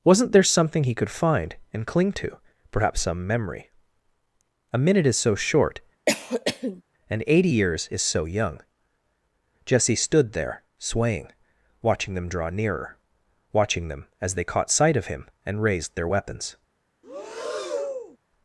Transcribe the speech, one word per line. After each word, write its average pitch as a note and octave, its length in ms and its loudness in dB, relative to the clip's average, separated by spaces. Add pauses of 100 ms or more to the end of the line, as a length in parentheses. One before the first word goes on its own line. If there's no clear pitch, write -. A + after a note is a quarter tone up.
Wasn't G3 280 6
there F#3+ 120 8
something D#3+ 420 2
he B2+ 100 2
could G#2+ 160 -2
find C3+ 460 0 (180)
and A2 120 -6
cling F#3 280 2
to, - 240 -8 (340)
perhaps G#2+ 300 0
some F2+ 260 -2
memory? G2+ 420 -4 (1000)
A A#2+ 60 -2
minute E3+ 280 4
is A#2+ 120 4
so G#2 180 2
short, - 460 0 (1300)
and G#2+ 200 -4
eighty F3 220 4
years G2 440 0
is - 100 -6
so - 240 -2
young. E2+ 360 -4 (1040)
Jesse A#2 300 2
stood C3+ 360 2
there, C#2 300 -6 (160)
swaying, A2+ 540 -4 (500)
watching G2+ 320 0
them F2 140 -6
draw E2+ 200 -4
nearer, F#2 480 -4 (540)
watching F#2+ 380 0
them C#2+ 160 -10 (160)
as F#2 140 -4
they F2+ 100 -2
caught - 260 -2
sight D#3 240 4
of A2 120 -2
him C#2 200 -10 (180)
and G#2 180 -4
raised F#2+ 340 -2
their E2+ 120 -2
weapons. F2+ 500 -4 (1900)